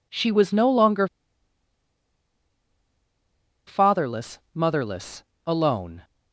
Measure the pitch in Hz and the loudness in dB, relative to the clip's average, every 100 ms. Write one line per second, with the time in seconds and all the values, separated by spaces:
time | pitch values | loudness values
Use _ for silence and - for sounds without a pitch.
0 | _ - 233 208 196 202 247 247 214 202 | _ -6 0 2 2 2 2 4 2 2
1 | 196 _ _ _ _ _ _ _ _ _ | -2 _ _ _ _ _ _ _ _ _
2 | _ _ _ _ _ _ _ _ _ _ | _ _ _ _ _ _ _ _ _ _
3 | _ _ _ _ _ _ - - 196 196 | _ _ _ _ _ _ -10 2 2 2
4 | 135 113 - - _ 160 165 151 113 92 | -2 -6 -10 -18 _ -4 -2 -2 -4 -8
5 | - - _ _ - 165 156 113 90 85 | -12 -20 _ _ -6 0 0 0 -6 -16
6 | _ _ _ | _ _ _